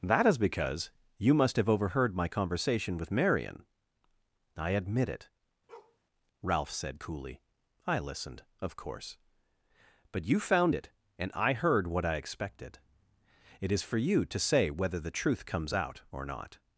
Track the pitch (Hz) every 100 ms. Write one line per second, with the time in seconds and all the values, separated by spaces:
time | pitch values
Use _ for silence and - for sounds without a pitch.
0 | 90 123 240 135 98 - 69 76 - _
1 | _ _ 104 151 131 - 104 104 101 131
2 | 123 90 85 - 90 87 - 113 - 85
3 | 82 104 190 104 52 - - _ _ _
4 | _ _ _ _ _ - 82 101 92 117
5 | 123 - - _ _ _ _ - _ _
6 | _ _ _ _ 92 85 71 - 73 67
7 | - 76 67 65 _ _ _ _ - 151
8 | 71 - - 58 _ _ 92 - - 58
9 | - - _ _ _ _ _ _ _ _
10 | _ 98 82 190 - 185 175 120 - _
11 | _ - 92 - 113 123 170 120 85 87
12 | 85 78 - - 101 - - - _ _
13 | _ _ _ _ - - 95 101 - 113
14 | 139 202 92 - - 147 85 73 92 87
15 | 80 - 156 127 - 87 76 98 69 -
16 | - 67 69 64 - - _